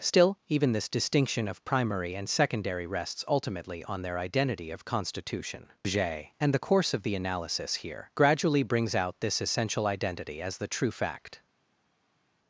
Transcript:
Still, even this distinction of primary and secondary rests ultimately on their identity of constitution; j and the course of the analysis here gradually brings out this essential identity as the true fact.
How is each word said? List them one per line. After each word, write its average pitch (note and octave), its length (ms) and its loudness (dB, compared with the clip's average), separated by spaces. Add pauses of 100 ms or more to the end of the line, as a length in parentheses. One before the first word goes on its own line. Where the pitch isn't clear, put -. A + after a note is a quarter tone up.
Still, F#3 440 6
even C#3+ 240 4
this G#2+ 180 0
distinction B2 580 2
of F#2+ 160 -8
primary G2+ 520 0
and G2 120 -6
secondary F#2+ 600 0
rests F2 400 -4
ultimately F#2 560 -2
on G2 180 -6
their F2+ 160 -4
identity F#2 540 -2
of - 120 -10
constitution; - 840 -6 (180)
j F2+ 540 0
and C#3+ 160 2
the - 20 0
course - 360 2
of A2 100 -2
the G#2 120 0
analysis F2+ 600 -2
here D2 400 -10
gradually D3 480 4
brings A#2 320 2
out F#2 240 0
this - 220 0
essential G#2+ 460 0
identity F#2 540 -4
as F#2 160 -4
the G2+ 120 -6
true A#2+ 220 0
fact. - 500 -6 (1080)